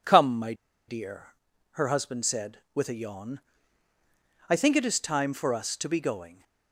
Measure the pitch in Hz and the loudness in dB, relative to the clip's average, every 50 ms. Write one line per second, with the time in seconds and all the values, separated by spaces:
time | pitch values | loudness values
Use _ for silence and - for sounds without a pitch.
0 | _ - 202 175 147 131 120 113 113 113 117 - _ _ _ _ _ _ 120 113 | _ 8 8 8 8 6 0 -4 -4 -6 -8 -12 _ _ _ _ _ _ -10 -10
1 | 104 95 101 80 - - _ _ _ _ _ _ _ _ _ - 151 123 143 143 | -8 -10 -10 -14 -16 -20 _ _ _ _ _ _ _ _ _ -2 0 0 0 -2
2 | - - 127 120 117 - - 113 104 104 107 - _ _ _ 143 139 - 120 110 | -2 -4 -8 -4 -4 -2 -2 -4 -6 -10 -14 -18 _ _ _ -4 -4 -4 -6 -8
3 | 110 104 101 95 101 113 139 139 _ _ _ _ _ _ _ _ _ _ _ _ | -8 -10 -10 -12 -10 -12 -12 -12 _ _ _ _ _ _ _ _ _ _ _ _
4 | _ _ _ _ _ _ _ _ - - 175 165 - 294 277 302 240 240 - - | _ _ _ _ _ _ _ _ 0 0 0 4 4 4 4 4 0 0 -2 -2
5 | - - 156 139 143 139 139 - - 139 120 110 107 - - - - 147 165 165 | -2 -2 0 0 0 -2 -2 -2 -2 -2 -2 -2 -4 -8 -8 -6 -4 -4 -4 -2
6 | 143 147 110 92 87 85 87 95 _ _ _ _ _ _ | -2 -4 -4 -4 -10 -16 -20 -20 _ _ _ _ _ _